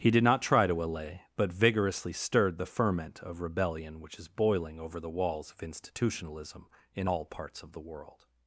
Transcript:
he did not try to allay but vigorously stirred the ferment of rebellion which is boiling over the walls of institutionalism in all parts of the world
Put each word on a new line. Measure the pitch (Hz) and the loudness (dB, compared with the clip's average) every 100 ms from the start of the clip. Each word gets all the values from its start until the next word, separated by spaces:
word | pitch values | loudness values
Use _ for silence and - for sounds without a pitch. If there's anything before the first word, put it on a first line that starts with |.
he | 117 | 6
did | 117 | 8
not | 120 123 | 6 4
try | - 127 | 4 4
to | 95 85 | 6 2
allay | 82 80 78 87 _ | 0 -4 -8 -12 _
but | - 98 | -2 -2
vigorously | 90 117 110 98 - 90 | 4 4 4 0 0 -8
stirred | 85 - 123 98 85 | -8 0 4 4 0
the | |
ferment | 90 - 110 87 78 - | -6 0 2 2 -4 -12
of | 90 85 | -12 -8
rebellion | 85 85 92 82 80 80 | -6 -2 -2 -2 -10 -12
which | 80 - | -14 -16
is | 82 | -14
boiling | - 107 95 80 80 | 0 2 2 -2 -8
over | 80 82 | -8 -8
the | 80 | -6
walls | 85 90 78 73 | 0 0 -2 -10
of | - | -12
institutionalism | 82 - - - 120 - 80 78 76 - - _ _ | -12 -10 -14 -2 0 0 -8 -10 -12 -14 -20 _ _
in | - | -4
all | 95 87 | 0 -2
parts | 78 - 76 - | -4 -10 -10 -12
of | 80 | -14
the | 80 | -14
world | 80 78 76 - _ _ | -12 -12 -14 -20 _ _